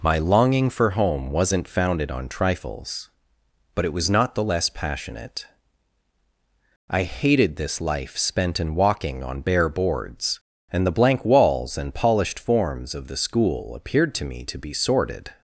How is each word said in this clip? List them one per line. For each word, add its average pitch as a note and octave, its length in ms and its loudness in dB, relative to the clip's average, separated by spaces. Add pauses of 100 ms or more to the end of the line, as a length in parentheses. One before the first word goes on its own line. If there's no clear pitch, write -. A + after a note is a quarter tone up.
My D#2+ 140 2
longing B2 540 4
for A2 200 2
home E2 380 0
wasn't F2 380 0
founded F2 420 0
on C2 180 -6
trifles, - 800 -4 (680)
but F2 100 0
it D#2+ 80 -2
was E2+ 160 0
not G#2+ 240 2
the G#2+ 100 -2
less F#2 240 0
passionate. - 800 -8 (1400)
I F#2 140 0
hated B2+ 520 2
this - 240 -6
life D2 380 -4
spent - 420 -2
in D#2+ 140 -2
walking D#2+ 500 0
on C2 180 -6
bare F2 280 2
boards, D2+ 720 -4 (320)
and F#2 160 2
the F2+ 40 2
blank B2 320 4
walls F2+ 540 4
and C#2+ 160 -6
polished A2 460 2
forms D#2 560 -2
of C2+ 120 -10
the C2+ 100 -8
school C2+ 580 0
appeared D3 400 -2
to D2+ 100 -6
me B1 180 -10
to - 140 -10
be D2 140 -10
sordid. C2+ 600 -2 (220)